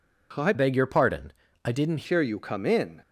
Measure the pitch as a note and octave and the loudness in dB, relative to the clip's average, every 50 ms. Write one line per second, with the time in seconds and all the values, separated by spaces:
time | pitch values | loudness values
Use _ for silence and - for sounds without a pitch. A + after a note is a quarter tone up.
0 | _ _ _ _ _ _ - C#3 D3 F#3+ G#3+ - C3+ C3+ C3 C3 C3 B2+ - D#3+ | _ _ _ _ _ _ -6 -2 0 0 2 2 2 2 4 2 0 2 4 4
1 | C3+ G#2+ F2 C#2+ C#2 - _ _ _ _ _ _ _ - A#2+ C#3 D3+ E3 E3 C3+ | 4 4 2 -2 -8 -16 _ _ _ _ _ _ _ -4 -2 0 0 0 -2 -4
2 | - - F3+ F3 D3+ A#2 G#2+ F#2+ - - A#2 G2 G2+ D3 A3+ A3 B2+ E2+ D#2+ - | -2 0 0 0 2 0 -2 -6 -6 -6 -6 -4 0 0 0 0 0 -4 -10 -20
3 | _ _ | _ _